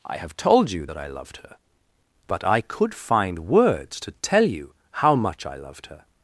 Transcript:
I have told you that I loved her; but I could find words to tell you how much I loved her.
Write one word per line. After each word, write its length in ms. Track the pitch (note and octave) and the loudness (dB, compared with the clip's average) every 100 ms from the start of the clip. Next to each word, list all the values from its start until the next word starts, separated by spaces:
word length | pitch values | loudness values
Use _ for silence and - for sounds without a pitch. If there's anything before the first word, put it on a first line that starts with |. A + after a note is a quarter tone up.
I 120 | - C#2 | -10 -10
have 200 | E2 - | -10 -4
told 340 | - B3 F#3+ | 4 6 4
you 140 | F2+ | -4
that 120 | C#2 D2+ | -8 -10
I 100 | C#2+ | -10
loved 300 | C2+ C2 - | -12 -16 -20
her; 200 | - - _ _ _ _ _ _ - | -20 -20 _ _ _ _ _ _ -6
but 160 | F#2+ | -2
I 180 | F#2 A2 | 2 0
could 320 | - - A3 | 0 -2 -2
find 540 | - - A2+ F#2+ E2+ E2 | -2 0 2 2 -4 2
words 540 | F3+ A#3+ D#2+ C2+ - | 4 4 0 -6 -12
to 120 | - - | -14 -10
tell 240 | - G3+ | 0 2
you 280 | A3 F2 C#2+ _ _ | 2 -2 -10 _ _
how 240 | - D3+ | 2 4
much 300 | C#3 G#2 - | 4 0 -4
I 120 | D#2 C#2 | -12 -12
loved 300 | C#2 - - | -14 -16 -18
her. 180 | D2+ _ _ | -20 _ _